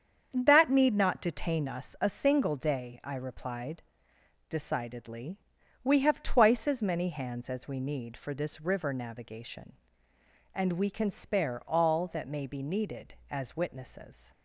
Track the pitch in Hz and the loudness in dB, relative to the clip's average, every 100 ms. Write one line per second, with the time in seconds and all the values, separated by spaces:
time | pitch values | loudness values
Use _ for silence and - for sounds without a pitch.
0 | _ _ _ 254 254 285 311 269 262 202 | _ _ _ 2 8 8 8 6 6 4
1 | 190 - 175 - - 165 139 123 - - | 2 2 -4 -2 0 0 -2 -4 -8 -2
2 | 196 - 277 294 196 143 156 135 123 113 | 0 2 4 4 2 0 0 -2 -4 -12
3 | - 139 127 - 127 120 123 170 _ _ | -8 -6 -6 -6 -6 -6 -6 -10 _ _
4 | _ _ _ _ _ 160 - 139 120 120 | _ _ _ _ _ -4 -2 -2 -4 -10
5 | 117 117 135 196 _ _ _ _ 254 285 | -10 -10 -8 -10 _ _ _ _ 2 4
6 | 285 294 - - 220 240 - 269 202 170 | 4 2 4 8 8 6 0 0 0 0
7 | 180 147 127 120 120 127 - 135 135 147 | -2 -4 -6 -6 -6 -8 -6 -6 -4 -4
8 | 120 117 - 139 151 - 156 190 147 131 | -6 -10 -10 -4 -6 -4 -2 -2 -2 -4
9 | 117 113 113 113 120 - - _ _ _ | -6 -10 -12 -12 -12 -14 -16 _ _ _
10 | _ _ _ _ _ - 190 170 202 - | _ _ _ _ _ -2 0 0 -2 0
11 | 214 - - 202 147 120 - 165 165 160 | -2 -2 0 0 0 -2 -2 2 4 2
12 | 180 165 - 147 135 139 139 196 196 120 | -2 -6 -4 -6 -4 -6 -4 -4 -4 -6
13 | - - - 139 131 - 175 131 127 - | -12 -20 -8 -6 -6 -4 -6 -6 -12 -12
14 | - - - _ | -14 -16 -18 _